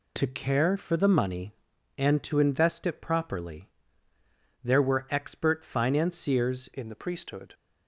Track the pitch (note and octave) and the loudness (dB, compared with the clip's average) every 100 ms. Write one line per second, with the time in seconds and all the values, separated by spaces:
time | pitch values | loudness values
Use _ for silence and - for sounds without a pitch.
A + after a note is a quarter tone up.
0 | _ - C3 C3 C3+ C#3 E3 G3 - E3 | _ -4 -4 -4 -2 0 2 0 -2 2
1 | G3 F3 G2 F2+ F#2+ _ _ _ _ - | 4 4 2 -4 -8 _ _ _ _ -2
2 | C#3 D3 - D3 D3 C3+ E3 - F3+ - | 2 2 2 2 2 4 0 0 -4 -6
3 | - E3 D#3+ F2+ E2+ D#2 F#2 _ _ _ | -2 -2 0 -6 -6 -12 -16 _ _ _
4 | _ _ _ _ _ _ A#2+ C3 C3 C3 | _ _ _ _ _ _ 2 2 4 0
5 | - C#3+ - - D#3+ D#3 - B2 A#2+ C#3+ | -2 -6 -6 -2 0 0 -4 -2 2 2
6 | F3 - - B2+ B2 B2+ - C3+ A2+ G#2+ | 0 -2 0 0 0 -2 -8 -10 -10 -8
7 | - F3 - G2 G2+ - _ _ | -8 -8 -10 -14 -16 -20 _ _